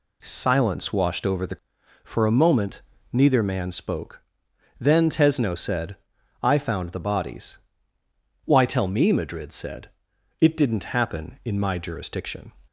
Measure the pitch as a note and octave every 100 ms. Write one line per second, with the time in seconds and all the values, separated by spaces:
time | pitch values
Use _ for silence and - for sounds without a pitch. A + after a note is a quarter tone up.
0 | _ _ - - - C3 A2+ F2 - G2+
1 | F2 - G2+ F#2 F2+ - _ _ _ _
2 | - - A2 A#2 E3 C3 G2+ - _ _
3 | _ B2 C#3+ B2+ G2+ F#2+ F2+ - - E2
4 | - - _ _ _ _ _ - A#2+ D#3+
5 | E3 - D3 C#3 G#2+ F2 - F2 E2 G2
6 | _ _ _ _ A#2+ C#3+ C3+ G2+ F2 F#2+
7 | G2+ G2+ D#2 A#1 - - _ _ _ _
8 | _ _ _ _ - C#3+ B2+ C3+ F#2+ G2+
9 | F#3+ D3 D#2+ E2 D2 - C#2+ C2 - _
10 | _ _ _ _ D#3 D#3 C#3 A2 - B2+
11 | A#2 D#2+ D2+ - A2+ G2+ G2 F2+ E2+ D#2+
12 | - F#2+ - - D#2+ _ _